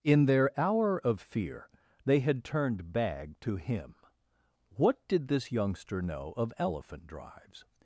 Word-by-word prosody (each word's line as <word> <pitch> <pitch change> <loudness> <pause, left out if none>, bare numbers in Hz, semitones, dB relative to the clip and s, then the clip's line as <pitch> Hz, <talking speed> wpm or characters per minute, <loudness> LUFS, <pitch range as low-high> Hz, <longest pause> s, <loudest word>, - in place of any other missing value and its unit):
In 145 -1 +7
their 135 0 +4
hour 205 0 +3
of 115 -7 0
fear - - -6 0.4
they 140 +2 +6
had 135 -3 0
turned 120 - -2
bag 75 -10 -3
to 110 -4 -3
him. 95 - -6 0.7
What 260 +1 +2
did 175 -8 +1
this 140 -3 -1
youngster 100 -4 -2
know 80 -6 -6
of 115 0 -2
elephant - - -4
drives? - - -17
125 Hz, 145 wpm, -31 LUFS, 100-145 Hz, 0.7 s, In